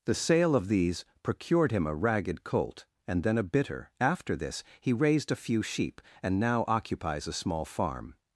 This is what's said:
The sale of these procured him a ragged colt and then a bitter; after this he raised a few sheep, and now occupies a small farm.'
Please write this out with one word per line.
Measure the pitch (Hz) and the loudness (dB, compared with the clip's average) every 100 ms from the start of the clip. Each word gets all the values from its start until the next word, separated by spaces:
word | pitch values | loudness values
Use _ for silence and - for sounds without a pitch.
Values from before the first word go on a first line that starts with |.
The | - | 0
sale | 110 - 165 175 | -2 4 4 4
of | 131 95 | 2 4
these | 104 87 87 - _ | 4 4 0 -10 _
procured | - - - 170 147 | -6 -6 2 2 4
him | 107 | 2
a | 78 | 0
ragged | 76 110 110 90 80 | 0 2 0 0 -6
colt | - 110 73 - - _ - | -2 0 0 -6 -20 _ -2
and | 90 | 0
then | 107 113 | 2 2
a | |
bitter; | 92 139 139 65 60 _ | 2 0 0 -6 -10 _
after | 131 180 - | -2 0 -4
this | 80 69 - - - | -4 -4 -8 -14 -6
he | - | -2
raised | 117 151 156 - | 2 2 2 0
a | |
few | - - 110 | -6 -2 -2
sheep, | - - 92 - - - | -2 -4 -4 -6 -20 -8
and | 95 95 | -2 0
now | 117 120 110 | 2 0 0
occupies | 110 - - 82 76 82 | -2 -2 -4 -2 -4 -6
a | |
small | 80 101 82 | -4 -2 -2
farm.' | 76 - 87 64 58 - _ | -4 -4 -4 -4 -12 -18 _